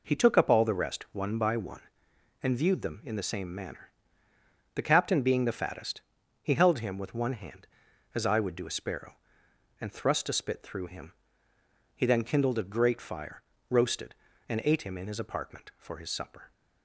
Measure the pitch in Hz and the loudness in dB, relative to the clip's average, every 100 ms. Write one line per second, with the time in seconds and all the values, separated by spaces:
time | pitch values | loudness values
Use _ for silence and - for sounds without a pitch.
0 | - 147 240 196 - 113 110 92 76 - | -2 4 6 6 6 6 6 2 -2 -4
1 | - 98 98 110 110 117 82 73 - _ | -10 -4 -2 0 0 0 -6 -12 -18 _
2 | _ _ _ _ 131 123 170 165 95 95 | _ _ _ _ -2 0 2 0 -2 -6
3 | 123 107 - 104 90 92 90 - - _ | -6 -6 -4 -6 -6 -6 -8 -12 -20 _
4 | _ _ _ _ _ _ _ - - 156 | _ _ _ _ _ _ _ -8 4 4
5 | - 165 127 127 120 - - - - - | 6 2 4 2 2 -2 -6 -6 -12 -14
6 | _ _ _ _ - 135 180 139 107 95 | _ _ _ _ -2 4 4 4 -2 -4
7 | 98 113 120 120 90 - - _ _ _ | -6 -4 -4 -4 -10 -16 -20 _ _ _
8 | _ 120 104 107 101 85 85 - - 85 | _ -2 2 2 0 -4 -8 -6 -6 -8
9 | - _ _ _ _ _ _ _ 110 - | -10 _ _ _ _ _ _ _ -10 -2
10 | 131 147 - - - 104 - 98 87 90 | 0 0 -2 -4 -4 -8 -6 -8 -8 -10
11 | 78 _ _ _ _ _ _ _ _ _ | -16 _ _ _ _ _ _ _ _ _
12 | 120 117 110 147 135 117 95 107 120 120 | 2 2 2 2 2 0 -2 2 2 2
13 | - 82 76 - _ _ _ 123 120 - | -8 -10 -10 -14 _ _ _ 2 2 -2
14 | - - _ _ - 113 147 151 95 92 | -8 -16 _ _ -6 -2 0 0 -2 -8
15 | 98 107 110 - - - - _ - 78 | -8 -8 -6 -6 -6 -14 -20 _ -14 -12
16 | 82 - - - - _ _ _ | -8 -8 -8 -12 -20 _ _ _